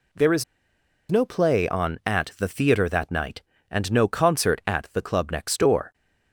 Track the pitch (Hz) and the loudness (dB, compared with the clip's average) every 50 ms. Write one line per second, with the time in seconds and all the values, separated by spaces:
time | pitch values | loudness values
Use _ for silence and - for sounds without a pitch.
0 | _ _ _ - 143 156 170 156 131 _ _ _ _ _ _ _ _ _ _ _ | _ _ _ 0 2 2 2 0 -4 _ _ _ _ _ _ _ _ _ _ _
1 | _ - 170 226 247 - - - 175 160 139 101 87 - - 92 87 82 82 - | _ -2 -2 -2 -2 -2 -2 0 2 2 2 2 0 0 -2 -2 -2 -2 -4 -6
2 | _ 107 107 90 78 - - - 98 92 - - 139 143 127 104 95 85 87 87 | _ -2 -2 -2 -2 -4 -6 -6 -6 -6 -2 -2 2 2 4 2 2 0 0 -2
3 | 80 _ 87 80 73 65 - - _ _ _ _ _ _ - 101 98 95 110 120 | -2 _ -4 -4 -4 -6 -10 -16 _ _ _ _ _ _ -4 -4 -2 0 2 2
4 | 113 101 - - 160 170 165 - - 98 78 - _ 98 95 76 - - _ 95 | 2 2 2 2 2 2 2 2 0 0 0 0 _ -4 -4 -4 -6 -4 _ -6
5 | - - - 92 82 - 82 73 - - - - 190 139 113 71 - - _ _ | -4 -2 -2 -2 -2 -2 -6 -8 -6 -6 -2 2 2 2 2 2 -2 -8 _ _
6 | _ _ _ _ _ _ | _ _ _ _ _ _